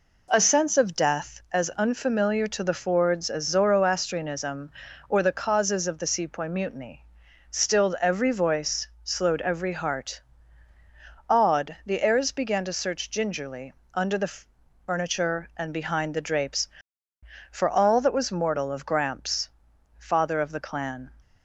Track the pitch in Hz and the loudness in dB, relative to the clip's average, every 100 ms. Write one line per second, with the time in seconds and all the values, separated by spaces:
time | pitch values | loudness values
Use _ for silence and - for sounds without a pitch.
0 | _ _ - 220 - 285 311 - 220 - | _ _ 2 4 6 4 4 2 2 2
1 | 151 147 - - - 180 175 - 220 240 | 2 2 -4 -18 -4 -2 -2 0 0 0
2 | 262 220 202 214 214 214 185 170 185 175 | 0 2 2 2 -2 -2 -2 -2 0 2
3 | 175 175 170 147 151 185 208 202 190 185 | 4 0 -2 -4 0 2 4 4 4 2
4 | - 175 156 143 143 139 147 - - - | -2 -4 -4 -6 -6 -8 -12 -16 -18 -20
5 | - 202 185 - - 214 196 196 175 160 | -2 2 2 0 0 2 2 0 -2 -4
6 | 165 - 165 - 160 185 190 131 120 78 | -4 -4 -4 -6 -4 -2 -4 -6 -14 -16
7 | - - - - - - - 208 196 - | -20 -20 -20 -20 -12 -4 2 4 4 2
8 | 180 185 254 190 170 151 151 - - - | 0 2 0 2 2 2 0 -6 -8 -12
9 | - - 180 160 - 165 185 170 165 135 | -8 0 0 2 0 -2 -4 -2 -4 -4
10 | - - _ - - - - - - - | -8 -16 _ -20 -20 -20 -20 -20 -20 -20
11 | - - - 226 208 147 147 165 - 196 | -20 -20 2 4 6 4 0 -10 -6 0
12 | 214 233 269 - 226 196 185 170 190 170 | 2 2 0 -4 -2 -2 -2 -4 -6 -6
13 | - 214 220 156 139 127 131 - _ - | -6 -4 -4 -4 -8 -10 -14 -18 _ -2
14 | 190 196 190 - - _ _ _ - 180 | 0 0 -2 -6 -20 _ _ _ -6 -4
15 | 175 - 170 165 170 - 160 156 151 160 | -2 0 0 -2 -6 -8 -6 -6 -2 -2
16 | 156 156 151 156 139 - - - - _ | -2 -4 -2 -2 -2 -4 -8 -10 -20 _
17 | _ _ - - - - 180 - 202 233 | _ _ -20 -20 -18 -2 0 4 4 4
18 | 254 240 254 180 165 147 139 139 - 156 | 2 0 -2 -2 0 0 -2 -6 -2 0
19 | 143 131 - - - _ _ _ _ - | 0 -4 -6 -6 -6 _ _ _ _ -20
20 | - 165 160 156 151 156 - 147 135 127 | 0 0 2 0 -2 -6 -8 -6 -6 -8
21 | 131 - _ _ | -14 -20 _ _